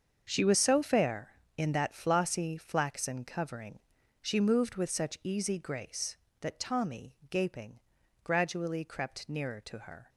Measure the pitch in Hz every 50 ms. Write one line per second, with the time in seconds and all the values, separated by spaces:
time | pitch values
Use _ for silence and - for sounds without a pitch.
0 | _ _ _ _ _ - - - 196 196 196 - - - 262 294 285 - - 226
1 | 165 127 113 104 - - _ _ _ _ _ - 156 156 147 147 147 - - -
2 | - 165 165 175 180 - - 185 170 160 160 156 - - - 165 147 143 - -
3 | - - 127 127 120 - - 175 165 139 123 117 110 104 92 - _ _ _ _
4 | _ _ _ _ - - - 214 202 208 226 240 247 226 - 190 180 175 - -
5 | 160 151 - - - 185 190 202 190 - 196 175 - - 143 123 104 - - -
6 | - - - _ _ _ _ _ - 156 - _ - - 254 247 233 165 120 -
7 | - 127 _ _ - - - 185 190 180 - 123 107 104 - 120 _ _ _ _
8 | _ _ _ _ _ - 170 175 180 165 - 175 170 165 165 160 160 - - -
9 | 135 131 _ - - - 151 151 143 131 113 107 - - - 107 - - 85 -
10 | - _ _